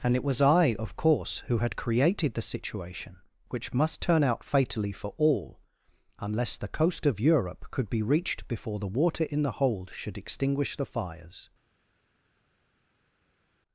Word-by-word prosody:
And 125 0 +2
it 125 - -1
was 140 -2 +4
I, 145 -3 +5
of 110 -2 -8
course, 160 -2 +3
who 120 -4 0
had 120 +1 -2
created 140 - +1
the 115 - -4
situation 90 -5 -2 0.3
which - - -5
must 155 +5 +4
turn 165 -3 +3
out 120 -4 -1
fatally 115 -7 0
for 105 +2 -8
all, 155 -2 0 0.6
unless 105 +4 +1
the 105 - -8
coast 160 +1 +3
of 135 -9 +1
Europe 130 - +1
could 125 -7 -4
be 110 0 -2
reached 150 - -1
before 110 -3 -6
the 100 - -5
water 160 - +1
in 150 -1 -3
the 145 - -1
hold 110 -9 -2
should - - -8
extinguish 140 +1 -1
the 140 - -3
fires. 85 -7 -8
125 Hz, 155 wpm, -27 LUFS, 105-150 Hz, 0.6 s, I